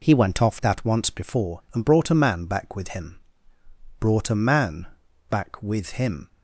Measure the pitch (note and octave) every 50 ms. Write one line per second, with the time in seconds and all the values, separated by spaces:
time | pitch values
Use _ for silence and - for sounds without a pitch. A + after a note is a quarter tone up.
0 | - D#3 D3+ B2 A2 F#2+ - - A#2 A2 - - - A2 G2 - - A2+ A2+ A#2
1 | - - - - - - - B2+ G#2 E2+ E2+ - _ _ - A#2+ G#2+ C#3+ D3+ E3
2 | D#3 - E3 D#3 C#3+ B2+ F#2 E2+ E2+ E2+ G2 G2 - - - F#2+ F#2 - - F#2+
3 | D#2+ D#2 - - - - _ _ _ - - _ _ - - - - - - -
4 | - A2 A2 A2 - - A2+ G#2 A2 B2 C#3+ D3+ C3 F2+ D#2 D#2 - - - _
5 | _ _ _ _ _ _ - G#2 F#2+ - - - - G2+ G#2+ A2 F2+ - - -
6 | B2+ A#2+ F2 C#2+ - _ _ _